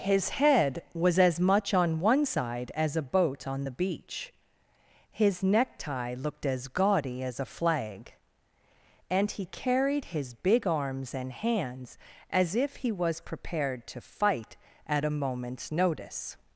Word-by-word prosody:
His 195 Hz, -1 st, +2 dB
head 260 Hz, -, +4 dB
was 175 Hz, +2 st, +3 dB
as 180 Hz, -3 st, +6 dB
much 195 Hz, +2 st, +3 dB
on 170 Hz, -3 st, +3 dB
one 245 Hz, -, +4 dB
side 125 Hz, -, -2 dB
as 155 Hz, -1 st, 0 dB
a 160 Hz, -, 0 dB
boat 140 Hz, -1 st, +1 dB
on 135 Hz, +1 st, -3 dB
the 135 Hz, -, -4 dB
beach, 185 Hz, -, -4 dB, 0.8 s
his 200 Hz, -4 st, +2 dB
necktie 155 Hz, -, +1 dB
looked 150 Hz, +4 st, -6 dB
as 130 Hz, -1 st, -1 dB
gaudy 140 Hz, -6 st, +1 dB
as 130 Hz, -1 st, -5 dB
a 135 Hz, -, -3 dB
flag, 145 Hz, -, -2 dB, 1.0 s
and 195 Hz, +3 st, +2 dB
he 195 Hz, -3 st, -6 dB
carried 265 Hz, +3 st, 0 dB
his 135 Hz, -6 st, -4 dB
big 205 Hz, -, +3 dB
arms 135 Hz, -5 st, -2 dB
and 130 Hz, 0 st, -5 dB
hands 130 Hz, -, -3 dB, 0.3 s
as 185 Hz, 0 st, +2 dB
if 275 Hz, +4 st, 0 dB
he 245 Hz, -3 st, -2 dB
was 170 Hz, -5 st, -1 dB
prepared 135 Hz, -7 st, -4 dB
to 125 Hz, -, -9 dB
fight 200 Hz, -, -1 dB, 0.3 s
at 150 Hz, -1 st, 0 dB
a 150 Hz, -1 st, 0 dB
moment's 125 Hz, -2 st, -4 dB
notice. 175 Hz, 0 st, -1 dB
165 Hz, 150 wpm, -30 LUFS, 135-195 Hz, 1.0 s, as